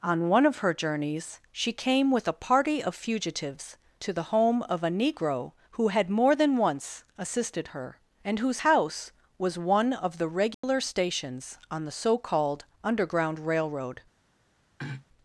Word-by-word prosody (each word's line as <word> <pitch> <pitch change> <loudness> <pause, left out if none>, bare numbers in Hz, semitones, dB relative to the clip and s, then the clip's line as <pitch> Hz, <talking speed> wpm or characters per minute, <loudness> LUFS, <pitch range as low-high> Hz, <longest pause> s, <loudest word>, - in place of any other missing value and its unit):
On 170 0 +1
one 230 +10 +7
of 290 - 0
her 185 -5 +1
journeys 155 0 -4
she 235 - -1
came 260 +4 +2
with 245 -7 +1
a 165 0 -2
party 280 +2 +3
of 180 -4 -4
fugitives 165 - -5 0.2
to 200 - -4
the 170 +1 -6
home 230 +2 +4
of 180 -3 -3
a 170 - +2
Negro 165 - -1 0.2
who 225 -2 +1
had 205 -2 +1
more 245 +8 +5
than 300 -3 +4
once 165 - -1 0.2
assisted 185 -3 -4
her 130 -4 -12 0.2
and 210 +2 -2
whose 255 0 -1
house 315 - +2 0.3
was 185 -1 -2
one 200 +8 +3
of 180 -7 -4
the 165 -1 -1
regular 230 +9 0
stations 170 - -3
on 155 0 -6
the 145 - -9
so 230 +1 +2
called 150 -8 -1 0.2
Underground 170 -7 0
Railroad. 155 -5 -3
185 Hz, 155 wpm, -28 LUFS, 160-235 Hz, 0.3 s, one